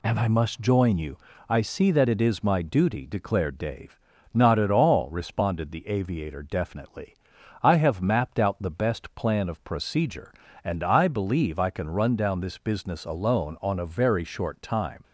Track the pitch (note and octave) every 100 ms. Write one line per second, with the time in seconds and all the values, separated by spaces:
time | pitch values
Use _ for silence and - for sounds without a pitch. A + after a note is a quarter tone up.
0 | A2+ A2+ A#2 A2+ A2+ - A2 B2+ B2 F#2
1 | D2+ - - - - A#2 G#2+ - G3 D3+
2 | B2 G#2+ A#2 G#2 G#2 F#2+ D#2+ C#3 F3 C#2+
3 | C2+ G2+ - G#2 D2+ C#2 D#2+ B1 - _
4 | _ _ _ A2+ A#2+ A2+ G2+ G2+ D#3+ A2+
5 | C2 E2 - - G2 E2+ D2+ E2 - G#2
6 | F2+ E2 D#2 C#2+ D2+ F#2 F2 D2+ - -
7 | D2 _ _ _ - - C3 E3 D3+ G2
8 | F#2 A2+ B2+ - G2+ - F#2+ E2+ A2 A#2+
9 | - - A#2 G#2+ F#2 E2 - E2+ - D3+
10 | D#3 - - _ - - F#2 E2+ F2 A#2+
11 | F3+ A#2+ F#2+ C#3 A2+ D#2+ F#2 - D#2 F#2
12 | A2+ A2+ G#2 F#2 F2+ - - G#2 - E2+
13 | - E2 G#2 A#2+ D2+ E2 G2 F#2 E2 E2
14 | B2+ G2 E2 - F2 D2 - A2 E2+ A#1+
15 | _